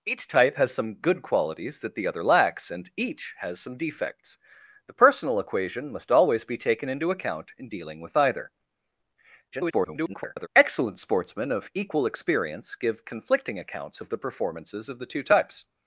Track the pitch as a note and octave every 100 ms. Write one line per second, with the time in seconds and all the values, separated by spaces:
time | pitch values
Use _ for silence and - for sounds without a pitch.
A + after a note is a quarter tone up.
0 | - B3 - C#3 C3 C#3+ C3 - A2+ G2+
1 | D#3+ F3+ - G#2 D#2 D#2+ A2 - A2+ -
2 | F2+ E2+ G2 E3+ G2 - - F2+ F2 -
3 | A#3 - - - F#2 F2+ C3 B2+ D#3+ -
4 | D2+ - - - _ - - _ - -
5 | C4 - D3+ G#2+ F#2 G#2 F#2 A#2+ C#3+ G2
6 | - B2+ E3+ A2+ - A#2+ B2+ A2+ C3+ C3+
7 | E3 F#3 A2+ D#2+ - - B2 G2+ D#2 D#2
8 | E2 D3+ C#3 F#2 - _ _ _ _ _
9 | _ _ _ - _ C3+ E3+ A2 F2+ D#2
10 | E3 F#3+ - - F2 - C#4+ - A#2 F2+
11 | - G2 E2+ - C3 A2 - F#3+ G3+ D3+
12 | A#2 - - C#3 D#2+ E2 - - A#2 G#2+
13 | - A2+ - C4 - G2+ E2 E2+ D2 -
14 | - A2+ C3+ - G2 E2 D#2+ G#2 A2+ B2
15 | B2 D3 C3 G3+ - - _ _